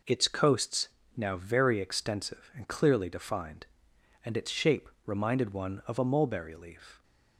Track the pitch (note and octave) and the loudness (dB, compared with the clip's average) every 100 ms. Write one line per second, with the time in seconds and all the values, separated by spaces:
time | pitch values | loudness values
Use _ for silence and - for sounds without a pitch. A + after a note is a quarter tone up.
0 | - B2 - - D3+ B2 - - - _ | 0 2 2 4 4 4 0 -4 -6 _
1 | _ - G2+ F#2 F#2+ A#2+ C3 G#2+ F#2+ - | _ -4 -4 -4 0 4 4 2 -2 -4
2 | - G#2 - - - B2+ G#2 - D3+ A#2+ | -4 -4 -6 -12 -16 -16 -10 2 4 4
3 | F2+ E2+ - G#2 D#2+ D#2 - _ _ _ | 0 -8 -6 -6 -6 -14 -20 _ _ _
4 | _ _ A#2+ A2 - - E3 A#2+ - _ | _ _ -6 -4 -4 0 2 2 -2 _
5 | - G2+ G#2+ C3 A2 G2 F#2+ G2 - A#2 | -4 -2 2 2 0 -2 -6 -6 -4 -2
6 | B2+ C#3+ D3 G2 D#2+ D#2+ F2 E2+ - - | 2 2 2 -2 -8 -14 -16 -18 -20 -20
7 | _ _ _ | _ _ _